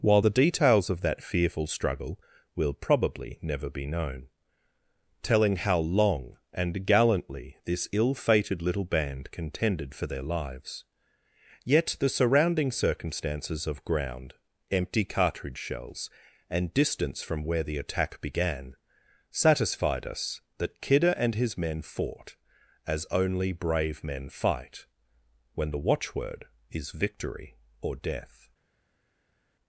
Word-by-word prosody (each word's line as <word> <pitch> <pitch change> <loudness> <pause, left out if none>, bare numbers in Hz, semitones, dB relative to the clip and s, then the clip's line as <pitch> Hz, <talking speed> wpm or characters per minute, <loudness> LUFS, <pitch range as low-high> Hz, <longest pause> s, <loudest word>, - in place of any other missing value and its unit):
While 105 -1 +7
the 110 +2 +3
details 130 - +6
of 90 -1 -2
that - - 0
fearful 85 -3 0
struggle - - -3 0.4
will 75 -2 +1
probably - - 0
never - - -4
be 70 - -6
known, 70 -5 -4 0.9
telling 110 -4 +4
how 90 -1 +2
long 85 -5 +1 0.2
and 90 +2 -2
gallantly 105 -2 +3
this 85 +1 -1
ill 115 +6 +3
fated 105 -8 +3
little 90 +2 0
band 70 -5 -2
contended 80 -2 -3
for - - -4
their 65 - -6
lives, 70 -5 -5 0.8
yet 155 +6 +4
the 135 - +3
surrounding 140 +3 +4
circumstances 75 -6 -2
of 75 -2 -5
ground, 65 -5 -3 0.4
empty 95 +3 +1
cartridge 70 -7 -1
shells, - - -7 0.4
and 85 0 -1
distance 145 +1 +1
from 75 -2 -4
where 80 -1 0
the 75 0 -5
attack 70 - -2
began, 70 -7 -2 0.6
satisfied - - +3
us - - -4 0.2
that - - -4
Kidder 170 +6 +5
and 120 -2 +1
his 115 -4 -1
men 80 -2 -3
fought - - -7 0.5
as 80 0 -1
only 95 0 +1
brave 80 -3 -1
men 70 -2 -6
fight - - -3 0.7
when 75 0 -2
the 75 - -4
watchword - - -1 0.3
is 80 -4 -6
victory 65 - -5 0.2
or - - -4
death. - - -8
85 Hz, 125 wpm, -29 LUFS, 75-105 Hz, 0.9 s, While